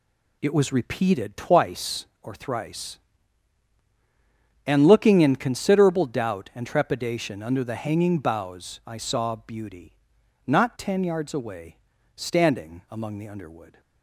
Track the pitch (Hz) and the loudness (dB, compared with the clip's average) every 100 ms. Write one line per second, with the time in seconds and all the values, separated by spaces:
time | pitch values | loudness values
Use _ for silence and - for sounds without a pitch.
0 | _ _ _ _ 143 156 135 131 - - | _ _ _ _ -2 0 2 0 -2 -2
1 | 185 160 104 - - 175 90 90 - - | 2 2 0 -10 4 4 4 -6 -8 -8
2 | - _ - 104 - 117 85 - - - | -12 _ -18 -14 -8 -6 -8 -14 -14 -16
3 | _ _ _ _ _ _ _ _ _ _ | _ _ _ _ _ _ _ _ _ _
4 | _ _ _ _ _ _ - 143 147 214 | _ _ _ _ _ _ 0 4 8 8
5 | 233 190 151 131 135 123 - 202 196 180 | 8 6 6 2 -2 -4 2 6 6 4
6 | 143 120 113 98 - 120 120 151 - 127 | -2 -2 -2 -4 -10 -12 -4 -2 -2 -4
7 | 120 117 - 101 110 131 123 110 147 160 | -4 -6 -8 -10 -4 -4 -4 -8 -2 0
8 | 175 170 123 110 92 90 - - - 113 | 2 0 -2 -4 -8 -14 -18 -18 -14 -12
9 | - 123 117 110 - 110 104 90 82 _ | -6 -4 -4 -6 -10 -12 -10 -14 -20 _
10 | _ _ _ _ - 156 240 - - 190 | _ _ _ _ 0 2 2 -4 -4 -2
11 | 180 165 151 151 113 90 82 _ _ _ | -2 -4 -6 -8 -8 -14 -16 _ _ _
12 | _ - - 175 165 120 80 85 _ 110 | _ -14 -2 2 4 2 -6 -18 _ -12
13 | 110 104 107 101 82 82 80 _ _ _ | -10 -10 -12 -14 -16 -18 -20 _ _ _